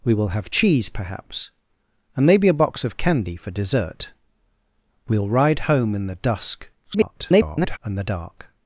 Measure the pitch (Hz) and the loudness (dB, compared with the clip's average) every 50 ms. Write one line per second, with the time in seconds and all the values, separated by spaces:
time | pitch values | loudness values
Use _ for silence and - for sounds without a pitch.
0 | - 123 110 104 107 98 87 107 98 - - - 226 208 160 123 104 - - - | 2 2 2 2 0 -2 -2 -4 -4 -2 0 2 2 4 2 2 0 -2 -4 -6
1 | 95 87 95 - - _ - - - - _ _ _ _ _ _ _ _ _ _ | -6 -6 -10 -14 -14 _ -10 -10 -10 -10 _ _ _ _ _ _ _ _ _ _
2 | _ _ _ 135 135 160 190 208 196 190 165 147 156 143 - - - 117 - - | _ _ _ 2 4 6 6 6 6 4 4 4 0 -2 0 -4 -6 -6 -2 0
3 | - 175 170 131 95 90 87 85 - 101 90 104 101 95 135 123 92 80 - _ | 0 2 2 0 -2 -4 -8 -8 -10 -8 -6 -4 -2 0 0 0 0 -2 -8 _
4 | - - _ _ _ _ _ _ _ _ _ _ _ _ _ _ _ _ _ _ | -16 -16 _ _ _ _ _ _ _ _ _ _ _ _ _ _ _ _ _ _
5 | _ - 110 104 101 101 110 127 139 151 156 - - - 156 131 120 107 104 101 | _ -2 -2 -2 0 0 2 2 2 2 2 0 0 0 2 2 2 -2 -2 -4
6 | 98 95 92 - - 123 110 - - - - - - - _ _ _ _ - 208 | -6 -8 -8 -4 -2 -2 -2 -2 -4 -8 -8 -10 -14 -20 _ _ _ _ -2 -2
7 | 220 - _ _ - - 175 208 - 76 78 147 180 - - - - 110 98 98 | -2 -2 _ _ 0 4 4 4 4 2 -2 -4 -4 -4 -4 -6 -6 -6 -6 -4
8 | 95 - 101 87 82 - _ _ - _ _ _ _ | -4 -4 -4 -6 -6 -12 _ _ -20 _ _ _ _